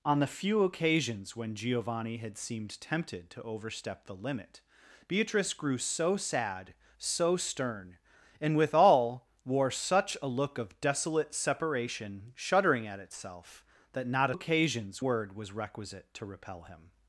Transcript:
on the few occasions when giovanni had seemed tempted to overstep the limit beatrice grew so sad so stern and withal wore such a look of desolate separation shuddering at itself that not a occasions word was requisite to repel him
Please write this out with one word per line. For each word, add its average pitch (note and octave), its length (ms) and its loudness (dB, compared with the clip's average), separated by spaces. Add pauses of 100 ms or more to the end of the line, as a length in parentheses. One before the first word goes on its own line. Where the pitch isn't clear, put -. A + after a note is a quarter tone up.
on D3 160 4
the C#3+ 80 4
few G3+ 360 0
occasions D#3+ 720 0
when A2+ 180 -6
giovanni A2+ 640 -2
had A2 180 -10
seemed A2 460 -8
tempted G#2 480 -6
to - 140 -14
overstep A2 600 -8
the G2 100 -12
limit G#2+ 460 -8 (460)
beatrice G#3 460 0
grew C#3 240 -2
so E3+ 400 0
sad G2 560 -4 (240)
so F3 400 0
stern G#2 600 -4 (420)
and D3+ 180 2
withal D3+ 680 6 (180)
wore C3 240 2
such - 540 2
a C#3+ 40 -2
look C3+ 300 -2
of A#2 240 -8
desolate D3+ 540 0
separation A#2+ 1000 -4
shuddering D#3 540 4
at G2+ 120 -8
itself - 640 -14 (300)
that B2+ 140 -4
not C3 240 4
a B2 40 -2
occasions B2 720 0
word A2 320 -2
was G2+ 160 -10
requisite G2+ 640 -10
to A2 120 -10
repel F#2+ 360 -14
him E2 280 -20 (200)